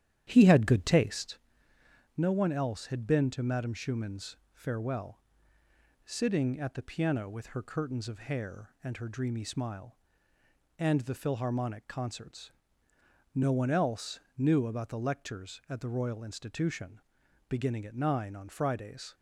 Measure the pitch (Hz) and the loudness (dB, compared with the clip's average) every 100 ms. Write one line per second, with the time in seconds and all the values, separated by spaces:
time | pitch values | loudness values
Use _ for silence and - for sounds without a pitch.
0 | _ _ - 247 190 151 110 110 - 170 | _ _ 6 10 12 10 8 4 6 4
1 | 104 - - - _ _ _ _ _ - | 4 -6 -12 -16 _ _ _ _ _ -20
2 | _ - 175 190 185 143 131 107 - 127 | _ -2 0 2 2 0 -2 -4 -6 -6
3 | 110 156 135 127 123 123 117 113 - 117 | 2 4 4 0 -2 -2 -2 -4 -4 -4
4 | 107 98 - - _ _ - 113 117 123 | -4 -8 -12 -18 _ _ -6 -4 -2 -4
5 | 95 - _ _ _ _ _ _ _ _ | -6 -16 _ _ _ _ _ _ _ _
6 | - - 233 185 127 135 139 - - - | -14 -2 0 2 0 0 -6 -8 -10 -2
7 | 160 131 101 110 - 127 - - 147 123 | 0 0 -2 -10 -8 -10 -6 -6 -4 -4
8 | 113 107 - 135 101 92 107 _ 131 120 | -6 -10 -6 -4 -4 -10 -16 _ -10 -8
9 | 117 117 127 117 107 - 120 98 117 _ | -8 -4 -2 -2 -6 -6 -6 -8 -14 _
10 | _ _ _ _ _ _ _ - 160 147 | _ _ _ _ _ _ _ -4 2 2
11 | 123 131 147 123 123 123 123 107 - - | 0 -4 -2 -2 -2 0 -2 -6 -10 -6
12 | 120 - 113 - - _ _ _ _ _ | -6 -6 -14 -18 -20 _ _ _ _ _
13 | _ _ _ 135 135 131 127 165 143 113 | _ _ _ 0 2 2 2 2 0 -2
14 | - - _ - 135 160 117 117 113 117 | -10 -14 _ 0 4 4 2 -4 -6 -4
15 | 123 139 - 101 95 - - 127 123 123 | -4 -4 -8 -12 -12 -18 -12 -8 -4 -2
16 | 123 110 113 - 117 - 160 - 92 107 | -2 -4 -10 -12 -12 -2 -2 -2 -12 -16
17 | _ _ _ _ _ 127 131 117 104 113 | _ _ _ _ _ -2 -2 -2 -6 -2
18 | 151 135 104 101 98 - 143 117 104 123 | 0 0 -2 -10 -12 -4 -2 -2 -8 -14
19 | - - | -16 -16